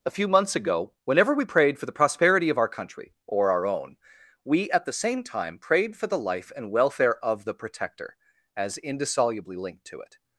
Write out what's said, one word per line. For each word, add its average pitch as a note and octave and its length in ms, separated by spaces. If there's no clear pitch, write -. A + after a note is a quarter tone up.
A - 80
few G3+ 160
months G3 280
ago, - 380
whenever G3+ 300
we C#4 100
prayed D3 340
for - 80
the B2+ 60
prosperity E3+ 580
of C3+ 80
our A2+ 120
country, - 440
or G2+ 240
our F2+ 160
own, C#2+ 300
we E3 260
at F3 140
the C3+ 80
same B3 320
time E2+ 340
prayed G3+ 400
for A3 100
the G3 120
life F#2 360
and A2+ 160
welfare B2 540
of G#2+ 220
the G#2+ 100
Protector, - 600
as G2+ 220
indissolubly A#2+ 760
linked F#2 320
to - 140
it. - 160